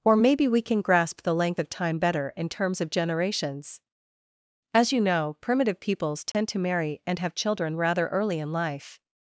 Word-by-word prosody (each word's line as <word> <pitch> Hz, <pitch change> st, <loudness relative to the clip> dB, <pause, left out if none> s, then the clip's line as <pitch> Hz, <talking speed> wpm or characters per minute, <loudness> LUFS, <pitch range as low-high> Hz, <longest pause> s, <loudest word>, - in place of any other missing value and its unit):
Or 220 Hz, -1 st, +7 dB
maybe 265 Hz, +6 st, +5 dB
we 235 Hz, -1 st, +3 dB
can 225 Hz, -2 st, 0 dB
grasp 175 Hz, -4 st, +3 dB
the 170 Hz, -2 st, 0 dB
length 175 Hz, 0 st, 0 dB
of 155 Hz, -, -2 dB
time 165 Hz, -3 st, -2 dB
better 155 Hz, -6 st, 0 dB
in 165 Hz, 0 st, -3 dB
terms 185 Hz, -1 st, -2 dB
of 170 Hz, -2 st, -3 dB
generations. 165 Hz, -4 st, -2 dB, 0.9 s
As 235 Hz, +3 st, +5 dB
you 240 Hz, -, +3 dB
know, 165 Hz, -6 st, +1 dB
primitive 240 Hz, -6 st, +1 dB
peoples 165 Hz, -7 st, -3 dB
tend 215 Hz, 0 st, -1 dB
to 200 Hz, -, -3 dB
marry 175 Hz, -5 st, -2 dB
and 180 Hz, 0 st, -2 dB
have 175 Hz, -2 st, -4 dB
children 180 Hz, -8 st, -1 dB
rather 170 Hz, 0 st, +1 dB
early 190 Hz, -3 st, -1 dB
in 150 Hz, 0 st, -6 dB
life. 165 Hz, -4 st, -5 dB
175 Hz, 190 wpm, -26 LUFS, 165-210 Hz, 0.9 s, Or